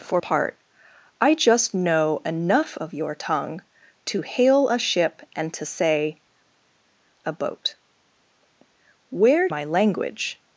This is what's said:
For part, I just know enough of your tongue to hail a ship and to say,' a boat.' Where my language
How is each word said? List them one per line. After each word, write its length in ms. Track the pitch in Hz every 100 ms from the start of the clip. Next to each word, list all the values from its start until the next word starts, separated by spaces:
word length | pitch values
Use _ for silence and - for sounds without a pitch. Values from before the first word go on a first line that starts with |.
For 180 | - 175
part, 440 | - 156 - - _ _ - - _ _
I 140 | 262
just 400 | 320 233 233 -
know 480 | 190 180 160 156 156
enough 540 | 165 165 170 240 311 -
of 160 | 160
your 220 | 147 151 151
tongue 460 | - 151 143 165 _ _ _ _ -
to 160 | 202
hail 460 | - - 254 277 277
a 100 | 240
ship 460 | - 180 160 - -
and 180 | - 160
to 140 | - 151
say,' 560 | - 165 151 151 160 _ _ _ _ _ _ _ _ _ _
a 80 | -
boat.' 440 | 160 143 - - - _ _ _ _ _ _ _ _ _ _ _ _ _
Where 400 | 175 226 320 370
my 160 | 147
language 760 | 147 170 214 175 - - - - _